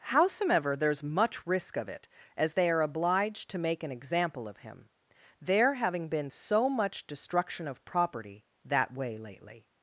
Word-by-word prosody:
Howsomever, 305 - +4
there's 150 0 0
much 185 +11 0
risk 185 0 0
of - - -3
it, - - -11 0.3
as 155 0 +1
they 180 -1 +3
are 165 -1 +3
obliged 180 +7 0
to 190 - -5
make 165 -1 -2
an 155 - -5
example 140 0 -2
of 105 - -13
him, - - -18 0.5
there 230 +9 +4
having 180 -9 -2
been 150 -3 -2
so 215 - +1
much 215 -8 -2
destruction 175 +3 -3
of 135 -3 -10
property 115 - -3 0.2
that 135 -3 +1
way 125 -4 -6
lately. 110 -3 -17
165 Hz, 165 wpm, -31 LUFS, 140-190 Hz, 0.5 s, Howsomever